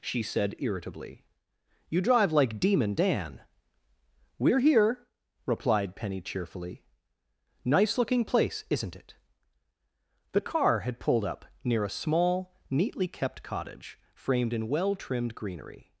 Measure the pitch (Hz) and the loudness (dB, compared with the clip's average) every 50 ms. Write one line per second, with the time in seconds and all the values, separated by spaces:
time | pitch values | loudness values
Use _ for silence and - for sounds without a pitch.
0 | - - - 123 107 - - 113 104 101 110 - 143 117 98 90 - 92 87 80 | -8 -4 -4 -4 -4 0 0 0 0 0 -2 -2 -2 -2 -2 -4 -6 -8 -10 -10
1 | 67 55 69 - _ _ _ _ _ _ _ _ _ _ _ _ _ _ 156 180 | -12 -12 -14 -18 _ _ _ _ _ _ _ _ _ _ _ _ _ _ -2 0
2 | 180 226 254 233 208 165 156 151 135 113 107 104 - 202 202 160 113 101 101 143 | 2 4 4 4 4 4 4 2 2 2 2 0 2 2 4 4 2 2 0 0
3 | 185 202 147 101 85 76 - - - _ _ _ _ _ _ _ _ _ _ _ | 0 0 0 -2 -4 -6 -10 -14 -18 _ _ _ _ _ _ _ _ _ _ _
4 | _ _ _ _ _ _ _ - 123 156 240 269 240 302 302 226 208 214 254 - | _ _ _ _ _ _ _ 0 2 2 4 4 4 6 6 6 6 4 2 -2
5 | _ _ _ _ _ _ _ _ _ - 117 - - 131 110 104 101 92 90 - | _ _ _ _ _ _ _ _ _ -2 -2 0 2 2 2 2 0 -2 -6 -6
6 | - 98 98 95 87 - - 98 90 - - 90 87 90 113 - _ _ _ _ | -6 -4 -4 -6 -8 -6 -6 -6 -6 -6 -8 -8 -8 -8 -10 -12 _ _ _ _
7 | _ _ _ _ _ _ _ _ _ _ _ _ _ 123 139 175 214 - - - | _ _ _ _ _ _ _ _ _ _ _ _ _ 2 4 4 4 2 2 -2
8 | 233 - 254 247 226 - - 233 143 - - - - _ - - - 92 - - | 0 2 2 0 2 2 2 2 2 2 -2 -10 -4 _ -2 -2 -2 -8 -10 -12
9 | - - - _ _ _ _ _ _ _ _ _ _ _ _ _ _ _ _ _ | -20 -20 -20 _ _ _ _ _ _ _ _ _ _ _ _ _ _ _ _ _
10 | _ _ _ _ _ _ - 202 202 - - 320 277 165 120 104 92 120 117 _ | _ _ _ _ _ _ -2 -2 -2 0 -2 2 2 2 2 2 -2 -4 -6 _
11 | - 156 127 117 101 90 78 - - - - _ - 120 120 110 104 101 - - | 0 0 0 2 0 -2 -6 -6 -12 -20 -20 _ -2 0 2 2 0 -2 -4 -6
12 | - 151 156 170 175 180 180 185 185 _ _ _ _ _ 135 139 196 240 - 220 | -4 -2 0 2 2 0 0 -2 -6 _ _ _ _ _ 0 0 0 0 -2 -4
13 | 185 175 - - 143 131 - - - - 110 90 82 - - - - - - _ | -4 -4 -2 -6 -6 -6 -6 -10 -10 -8 -6 -6 -6 -8 -14 -16 -18 -18 -20 _
14 | _ _ _ - - - 127 123 123 113 117 113 110 110 135 160 185 202 202 190 | _ _ _ -8 -2 0 0 2 2 0 -2 -2 -2 -2 -2 -2 0 -2 -4 -4
15 | - - 131 120 120 117 110 - 110 98 90 78 52 52 - - - _ _ _ | -6 -6 -4 -2 -2 -4 -4 -6 -6 -6 -6 -8 -10 -14 -16 -16 -20 _ _ _